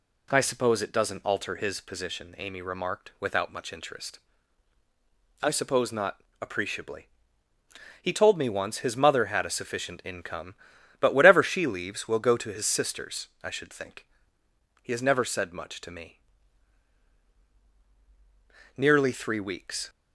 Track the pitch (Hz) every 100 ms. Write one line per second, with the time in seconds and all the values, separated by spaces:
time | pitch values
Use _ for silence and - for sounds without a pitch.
0 | _ _ _ 135 - - 123 110 107 113
1 | 104 95 104 98 - 90 104 92 - 90
2 | 90 - 85 87 98 95 90 92 90 101
3 | - _ 98 90 87 85 - 85 - -
4 | - - _ _ _ _ _ _ _ _
5 | _ _ _ _ 147 151 131 131 117 110
6 | 98 - _ _ - - 101 - - 78
7 | - _ _ _ _ _ _ - - -
8 | - 175 214 180 131 98 98 - 131 117
9 | 143 139 101 101 87 - 98 95 - 90
10 | 95 90 - 85 90 - - - - _
11 | 131 135 170 175 - 190 160 92 90 107
12 | - 110 123 120 110 98 104 - 120 -
13 | - - - _ 90 - - - 85 -
14 | _ _ _ _ _ _ _ _ - 120
15 | 131 131 117 - 92 85 80 - - 87
16 | 80 _ _ _ _ _ _ _ _ _
17 | _ _ _ _ _ _ _ _ _ _
18 | _ _ _ _ _ - - - 139 147
19 | 135 123 - 110 98 90 - - - _
20 | _